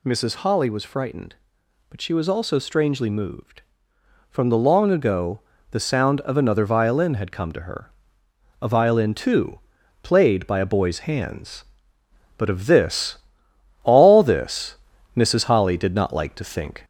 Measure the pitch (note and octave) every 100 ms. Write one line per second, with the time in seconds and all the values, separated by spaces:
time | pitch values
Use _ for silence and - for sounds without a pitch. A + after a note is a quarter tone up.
0 | C3 A#2+ A#2 - F#3+ G3 C3 G#2+ - C3+
1 | C3 - - - _ _ _ _ _ -
2 | - E3 D#3+ F#3+ A3+ C#3+ - D#3+ D3+ C3
3 | A2+ G#2 G2+ A1+ _ - _ _ _ _
4 | _ _ _ - B2 A#2 B2+ F#3 G#3 F3
5 | B2 F#2 F2 G2+ _ _ _ A#2 - C3
6 | C3+ C#3 - C#3 B2+ G#2 G#2 A2+ A2+ C3+
7 | F3 A#2 F#2+ - E2+ D2 F2 - - _
8 | _ _ _ _ _ _ A#2+ A2+ A#2 A#2
9 | G#2+ G#2 - G#3 - - _ _ _ _
10 | - F#3 D3+ F#2+ - G2 F#2+ G2+ F2+ E2+
11 | - D3 D#2 - - - - _ _ _
12 | _ _ _ - G#2+ F#2 A2 D#3+ D#2+ -
13 | - - _ _ _ _ _ _ - B2+
14 | F3+ G#3+ D3 D#2 - - - - _ _
15 | _ - A2+ A#2 - A#2 F#2+ F2 G#2 F#2+
16 | F#2 D#2 D2 - - - D2 -